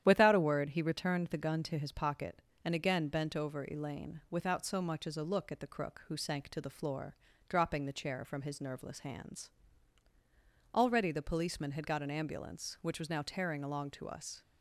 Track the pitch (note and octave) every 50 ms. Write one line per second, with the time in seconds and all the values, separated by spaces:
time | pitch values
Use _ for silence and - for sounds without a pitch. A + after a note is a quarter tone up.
0 | _ F#3+ G3 - A3 G#3+ G#3+ F#3+ D#3+ D3+ D3 C#3+ C#3+ D3+ C#3 E3+ D#3 D#3+ D#3+ -
1 | - F3+ F3+ F3 F3 - - D3+ D3+ D#3 D#3+ D#3+ D3+ - E3 D3 D3 C#3 - -
2 | D#3+ D3 C#3+ - - F2 - - _ _ _ _ - E3 E3+ E3 D3+ F#3+ F#3 F3
3 | D#3 C#3+ - D#3+ D#3 D#3 - D#3+ D3+ D3 D3+ C#3+ C#3 - - D3 D3+ D3 C#3+ C#3+
4 | - - E3 D#3 - _ E3+ E3+ - F#3 F3+ - - - - F#3+ F3+ E3+ D#3+ D3+
5 | - E3 D3 D#3+ D3+ E3 G3+ F#3+ - - D3 - - - - - D3 - - -
6 | - - D#3+ D3+ - - D3+ C#3+ C#3 - - D#3+ - C#3 - - - D3 C3+ C#3
7 | - C#3+ - _ - - - _ - _ - F3+ E3 - - D3 C#3+ C#3 C3+ -
8 | - D3+ C3 C3 - - - C#3 C3+ D3 C#3+ - C#3+ C3+ C3 B2+ - - - -
9 | - C#3 - - - - - - - - _ - - - - - - _ _ -
10 | _ _ _ - _ _ _ - _ - _ _ _ - - G#3 A#3+ B3 A#3 A#3
11 | G3+ E3+ C#3+ D3+ C#3+ - F3 D#3+ E3+ F3+ - - D3+ C#3+ C#3 D#3+ D3 - D#3 D3+
12 | D3 C#3+ C#3+ D#3 D#3 C#3+ D#3 D3 - - E3+ E3+ - - - - - E3 E3 -
13 | E3 D3+ E3+ D3+ C#3+ - - F#3+ F#3 F3 D3+ C#3+ C#3 C#3 C#3+ C#3+ C#3+ C#3+ - -
14 | - - - - - - - - _ _ _ _